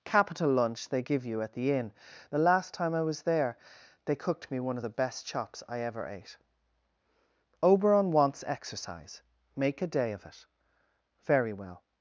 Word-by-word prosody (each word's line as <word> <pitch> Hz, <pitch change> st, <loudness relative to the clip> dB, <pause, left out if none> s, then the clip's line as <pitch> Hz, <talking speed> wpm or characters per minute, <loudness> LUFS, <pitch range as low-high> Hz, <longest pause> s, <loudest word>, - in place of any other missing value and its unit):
Capital 175 Hz, -8 st, +3 dB
lunch 120 Hz, -3 st, +1 dB
they 130 Hz, -2 st, 0 dB
give 130 Hz, 0 st, -2 dB
you 110 Hz, -1 st, -3 dB
at 110 Hz, 0 st, -6 dB
the 130 Hz, +3 st, 0 dB
inn; 125 Hz, -7 st, -1 dB, 0.4 s
the 145 Hz, -, -2 dB
last 185 Hz, +3 st, +4 dB
time 165 Hz, -2 st, -1 dB
I 165 Hz, -, +1 dB
was 155 Hz, -1 st, -3 dB
there 150 Hz, -8 st, +1 dB, 0.5 s
they 145 Hz, -, +1 dB
cooked 170 Hz, 0 st, -4 dB
me 130 Hz, -2 st, -3 dB
one 125 Hz, -1 st, -3 dB
of 120 Hz, -, -8 dB
the 120 Hz, -, -5 dB
best 130 Hz, +3 st, -3 dB
chops -, -, -6 dB
I 120 Hz, 0 st, -6 dB
ever 120 Hz, -1 st, -5 dB
ate. 100 Hz, -3 st, -13 dB, 1.3 s
Oberon 195 Hz, +1 st, +6 dB
wants 145 Hz, -3 st, +3 dB
exercise; -, -, -8 dB, 0.3 s
make 140 Hz, +1 st, -1 dB
a 185 Hz, -, 0 dB
day 125 Hz, -9 st, -1 dB
of 100 Hz, -, -12 dB
it.' -, -, -19 dB, 0.8 s
'Very 125 Hz, -6 st, +2 dB
well.' 95 Hz, -3 st, -13 dB
135 Hz, 175 wpm, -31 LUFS, 120-165 Hz, 1.3 s, Oberon